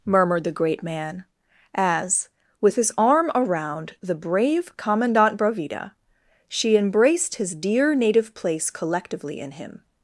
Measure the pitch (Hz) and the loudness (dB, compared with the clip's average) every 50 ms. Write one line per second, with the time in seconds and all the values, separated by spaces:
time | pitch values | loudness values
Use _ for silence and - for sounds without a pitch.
0 | _ 208 196 190 185 175 175 170 156 175 160 - 165 160 160 - - 165 160 156 | _ 2 4 4 4 4 0 0 -2 -4 -2 -2 -2 -2 -2 -4 -6 -8 -6 -6
1 | 156 156 175 185 185 _ _ _ _ _ _ _ _ _ - - 190 185 170 160 | -8 -8 -10 -14 -18 _ _ _ _ _ _ _ _ _ -2 0 0 2 0 -2
2 | 180 185 - - - _ _ _ _ _ _ _ - 202 190 254 226 - - - | -2 -2 -4 -4 -4 _ _ _ _ _ _ _ 2 2 4 4 -2 0 0 2
3 | 220 240 285 320 330 320 - 254 247 196 180 160 151 151 151 160 160 160 - _ | 4 4 4 4 2 0 -2 -2 0 0 -2 -4 -4 -6 -8 -8 -10 -12 -16 _
4 | - 180 175 156 175 170 175 196 233 285 311 349 339 - _ - - 220 208 220 | -6 -6 -6 -4 -2 -2 0 2 2 2 0 -2 -4 -6 _ -8 -2 -2 0 0
5 | 240 240 226 226 214 214 214 208 214 208 220 196 151 143 - - - - _ _ | 0 2 4 4 4 4 2 0 -2 -2 -2 -4 -8 -8 -8 -10 -12 -14 _ _
6 | _ _ _ _ _ _ _ _ _ _ - - - 226 214 208 202 196 190 208 | _ _ _ _ _ _ _ _ _ _ -6 -4 2 4 4 4 4 2 4 4
7 | 233 285 330 349 339 - - - 208 175 185 156 165 196 220 247 277 302 302 262 | 4 4 4 2 -2 -6 -6 -6 -6 -6 -6 -4 -2 0 2 2 2 2 2 2
8 | 233 214 214 226 220 - _ - - 180 160 160 - - _ - 175 160 165 180 | 2 4 4 4 2 2 _ -6 -4 -4 -2 -2 -4 -8 _ -6 -4 -2 -2 -4
9 | - - - - - 143 - 147 143 139 147 156 127 - - - _ _ _ _ | -4 -6 -10 -8 -8 -10 -10 -10 -12 -12 -12 -14 -16 -16 -16 -20 _ _ _ _